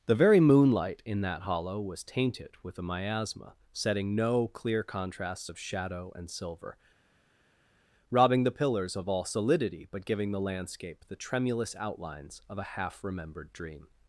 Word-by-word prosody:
The 115 - +6
very 200 - +9
moonlight 140 -6 +7
in 105 -3 -3
that 90 -2 -4
hollow 95 +1 -3
was 95 -5 -7
tainted 130 -2 -3
with 90 +1 -12
a - - -7
miasma, 95 +4 -5 0.2
setting 100 -1 -1
no 115 +2 +2
clear 110 -1 -2
contrasts 95 -3 -7
of - - -13
shadow 90 -1 -6
and 85 -1 -13
silver, 85 -2 -10 1.3
robbing 125 0 +6
the 125 - +3
pillars 115 -10 -1
of 95 -1 -7
all 95 -2 0
solidity - - 0
but 100 -1 -9
giving 105 -2 -2
the 100 - -3
landscape 95 -2 -7
the - - -12
tremulous 125 -4 -2
outlines 80 -9 -9
of - - -11
a - - -5
half - - -7
remembered 90 -6 -9
dream. 80 -4 -13
100 Hz, 160 wpm, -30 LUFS, 90-115 Hz, 1.3 s, very